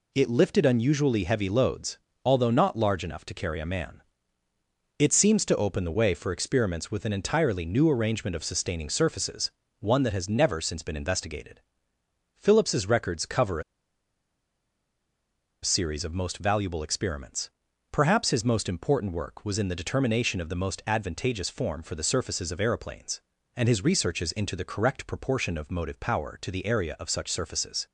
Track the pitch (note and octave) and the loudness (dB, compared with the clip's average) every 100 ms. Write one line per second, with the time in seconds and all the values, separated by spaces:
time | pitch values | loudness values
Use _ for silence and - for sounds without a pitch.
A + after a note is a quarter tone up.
0 | _ C3+ C3+ A#2+ F3+ G#3+ C#3+ A#2+ B2 C#3+ | _ 0 2 4 4 6 4 4 4 4
1 | C#3+ A2+ F2 A2 F#2+ A2+ A2 - - - | 4 2 2 0 2 2 2 0 -10 -12
2 | _ _ B2 C3 A#2+ A#2+ F#3+ A2+ G#2+ F#2 | _ _ 2 4 6 4 2 2 0 0
3 | E2+ D2 - - F2+ D#2+ D#2 F#2 D2+ - | -4 -8 -12 -6 -4 -4 -4 -4 -6 -10
4 | _ _ _ _ _ _ _ _ _ _ | _ _ _ _ _ _ _ _ _ _
5 | C#3+ - G3+ A3 - D#3+ G2+ G2+ F2 D#2+ | 4 6 6 4 4 2 2 0 0 2
6 | A2 F2 G2 F2 - C3+ G#2 E2+ - G#2 | 2 2 -2 -4 0 2 2 -2 -4 -4
7 | A2 G2+ - D3+ D3+ F#2 E2+ A2 D#3+ B2+ | -2 -2 0 2 2 0 0 2 4 4
8 | A2 A2 G#2 E2 - G2 - E2+ D2 - | 0 0 -4 -4 -4 -4 -4 -4 -4 0
9 | D#3+ G2 - - - _ _ _ G2 C3 | 0 0 -8 -6 -8 _ _ _ 2 2
10 | B2 F#2+ F#2 A2+ D3+ E2 - E2+ - D2+ | 2 -2 -2 2 2 2 -4 -6 -6 -4
11 | D2 F#2 E2 D2 - - _ _ _ _ | -2 -2 -4 -10 -12 -20 _ _ _ _
12 | _ _ _ _ - A3 F#3+ C3 F#2+ A#2 | _ _ _ _ 6 6 6 -2 2 2
13 | - E2 - - A2+ D#2+ - _ _ _ | 2 -6 -2 0 2 0 -6 _ _ _
14 | _ _ _ _ _ _ _ _ _ _ | _ _ _ _ _ _ _ _ _ _
15 | _ _ _ _ _ _ - - E2 D2+ | _ _ _ _ _ _ -4 -2 -2 -4
16 | E2 F2+ F2+ - G2+ G#2 F#2+ E2 D2+ - | -6 -4 -4 -2 0 0 0 -4 -6 -4
17 | G#2 D2 B1+ - - _ _ _ _ - | -4 -4 -8 -10 -10 _ _ _ _ 2
18 | D3 G#3+ - C3 A2+ A2 - F2 - C#3+ | 4 4 2 0 2 0 0 -4 0 0
19 | G2+ E2+ C#2+ - G#2+ G2+ F#2+ E2+ E2 C3 | 0 -4 -6 -8 -4 -2 -2 -4 -2 0
20 | C3 A2 A#2 G2 E2 F2+ F#2+ - - A2 | 2 0 0 -4 -4 -2 -4 -4 -2 -2
21 | G2 D#2+ B2+ A2 E2+ - A#2 D2+ - D#2+ | -2 -4 -4 -2 -6 -4 -4 -4 -8 -6
22 | D#2+ C3 - - F2 F2 A2+ G2 - A#1+ | 0 0 0 -6 -6 -2 -2 -2 -6 -14
23 | - - _ _ _ - A#2 A2 A2+ G3 | -10 -12 _ _ _ 0 2 4 2 2
24 | F#2 - F2 - G2+ E2+ E2+ - G#2+ - | 0 -2 -4 -4 -4 -4 -6 0 0 -2
25 | - - - C3 - D#2+ D2+ F2 D#2 C#2+ | -10 -8 -2 -2 -2 -4 -4 -4 -6 -6
26 | - G#2 C2 - - F#2 G2 A#2 D#2+ - | -4 -2 -4 -10 -8 -6 -2 -2 -2 -6
27 | E2 - - - E2+ - - - - | -6 -6 -4 -6 -4 -6 -6 -8 -8